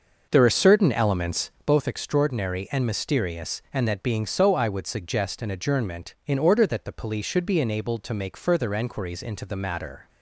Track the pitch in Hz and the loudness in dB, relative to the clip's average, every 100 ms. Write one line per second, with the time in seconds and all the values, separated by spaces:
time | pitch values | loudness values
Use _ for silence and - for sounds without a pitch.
0 | _ _ _ 143 120 - 190 208 175 120 | _ _ _ 6 6 6 6 8 6 4
1 | 107 92 87 90 - _ - 147 135 - | 2 2 0 -4 -8 _ 0 2 0 -8
2 | - 143 147 123 95 90 98 139 120 104 | -2 0 0 -2 -4 -4 -4 -2 -2 -2
3 | - 139 92 82 82 - _ 139 113 101 | -2 0 0 -4 -8 -10 _ -2 0 0
4 | 127 110 107 - 196 160 113 98 - 110 | -2 -2 -2 2 2 4 0 -2 -6 -10
5 | 87 117 98 - 107 95 - 139 104 85 | -4 -2 -2 -4 -6 -4 0 0 -2 -6
6 | - - - 135 156 208 202 113 - - | -12 -16 -4 2 4 4 2 0 -6 -10
7 | 110 107 - 180 175 185 120 107 107 117 | -6 -4 -2 -2 0 0 0 -2 -4 -6
8 | - 107 98 - - 170 113 104 123 - | -4 -4 -4 -4 0 0 0 -2 -4 -4
9 | 90 87 120 104 95 95 95 87 76 69 | -6 -6 -8 -8 -8 -6 -4 -4 -8 -12
10 | - _ | -20 _